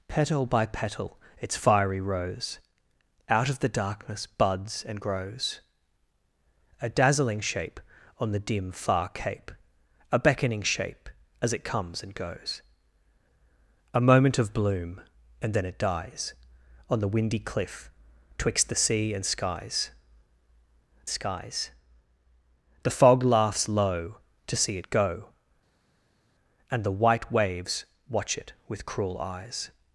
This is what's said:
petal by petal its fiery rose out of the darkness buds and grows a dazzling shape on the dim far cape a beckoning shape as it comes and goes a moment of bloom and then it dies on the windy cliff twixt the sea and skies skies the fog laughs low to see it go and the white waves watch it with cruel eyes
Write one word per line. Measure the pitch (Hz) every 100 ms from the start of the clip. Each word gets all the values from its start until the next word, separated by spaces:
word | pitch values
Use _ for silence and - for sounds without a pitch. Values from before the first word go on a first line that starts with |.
| -
petal | - 147 151
by | 123 120
petal | 110 - 107 - 95 - - -
its | -
fiery | - - 104 98 95
rose | 95 92 90 101 - - _ _ _ _ _ _ -
out | 110 131
of | 135
the | 131
darkness | 113 98 101 - 104 -
buds | - 98 95 101 -
and | - 104
grows | 104 95 95 127 - - _ _ _ _ _ _ _ _ _ _ _ _
a | 120
dazzling | 147 131 143 127 104
shape | - 98 82 - - - - _
on | 113
the | 101
dim | 101 104 92
far | - - 92 90
cape | - 101 - - - _ _ _ _ _
a | 120
beckoning | 151 131 131 107
shape | 98 - 92 - - - _ _
as | 120
it | 113
comes | - 113 87 85
and | 95
goes | - 87 87 - - _ _ _ _ _ _ _ _ _ _ _ _ _
a | 120
moment | 123 131 135 127
of | 104
bloom | - 101 95 85 92 - _ - -
and | 117
then | 104 92
it | -
dies | 101 85 87 - - - - - - - -
on | 120
the | 101
windy | 110 110 110
cliff | - - 92 - - _ - - _ -
twixt | 117 - -
the |
sea | - - 110 107
and | 101 92
skies | - 95 85 107 - - - _ - _ _ _ _ _ _ _ _ -
skies | - 101 90 117 - - - _ - _ _ _ _ _ _ _ _
the | 123
fog | - 131 127
laughs | 127 113 107 - -
low | 104 98 87 85 - _ _ -
to | 117
see | - 95
it | -
go | 113 98 90 - _ _ _ _ _ _ _ _ _ _ _ _ _ _
and | 120
the | 101
white | 98 113 117 -
waves | 113 101 90 87 - - _ -
watch | 110 - -
it | - - -
with | 104 -
cruel | - 95 90
eyes | 92 90 113 - - _ _